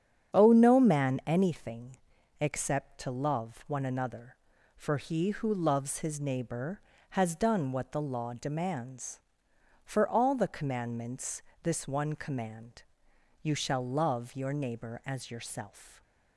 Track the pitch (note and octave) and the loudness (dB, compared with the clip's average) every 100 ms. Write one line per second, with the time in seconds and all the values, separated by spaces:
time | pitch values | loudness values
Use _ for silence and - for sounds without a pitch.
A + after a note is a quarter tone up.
0 | _ _ _ - A3 A#3 A#3 C4 B3 D3 | _ _ _ 8 10 10 10 10 8 6
1 | C3 C3 - E3+ F#3+ D3 - A#2 A#2+ C3 | 4 0 0 2 2 0 -10 -12 -14 -20
2 | _ _ _ _ D3+ - - C#3 - - | _ _ _ _ -4 -2 -2 -2 -4 -10
3 | - B2+ D3 C3 A2+ - - C#3+ C3+ B2+ | -8 -2 0 -2 -4 -14 -6 -4 -2 -2
4 | B2+ A2+ A#2 - _ _ _ - - C#3+ | -4 -8 -18 -20 _ _ _ -10 -2 -2
5 | - D#3+ F#3 G#3 A3 G3+ D#3 C#3 C#3 - | -2 -2 -2 -2 -2 0 2 0 -2 -6
6 | D#3+ D3 C#3+ B2+ A#2 A#2+ C#3 G3+ _ _ | -6 -4 -4 -4 -6 -6 -6 -8 _ _
7 | _ - F3+ D#3+ A3+ G#3+ C3+ B2+ B2+ D3+ | _ 0 0 0 0 0 -2 -4 -4 -6
8 | D3+ B2 A#2 A#2+ D3+ D3+ F#3 D3 B2 B2+ | -4 -4 -6 -6 -6 -4 -4 -4 -8 -12
9 | - - _ _ _ _ _ _ - G#3 | -16 -16 _ _ _ _ _ _ -4 0
10 | G#3+ G#3+ C4 C4+ F#3+ - C#3+ B2 A#2+ A#2 | 2 2 0 0 -2 -2 -4 -2 -4 -6
11 | A#2 C3 - - - _ E3 D#3+ - C#3 | -6 -8 -8 -10 -14 _ -4 -4 -4 -4
12 | D3 D3+ - C3 A2 A2 A#2 - - _ | -4 -6 -6 -6 -6 -12 -18 -20 -20 _
13 | _ _ _ _ D#3 D3 - C3 B2+ C#3 | _ _ _ _ -4 -2 0 -2 0 0
14 | D#3+ A#2+ A#2+ C3+ C3 D3 C3 A#2 A#2 A#2 | 0 0 -4 -6 -4 -2 -4 -6 -10 -10
15 | - C3 - A#2 - - G#2 - - - | -8 -8 -8 -12 -10 -10 -12 -16 -20 -20
16 | _ _ _ | _ _ _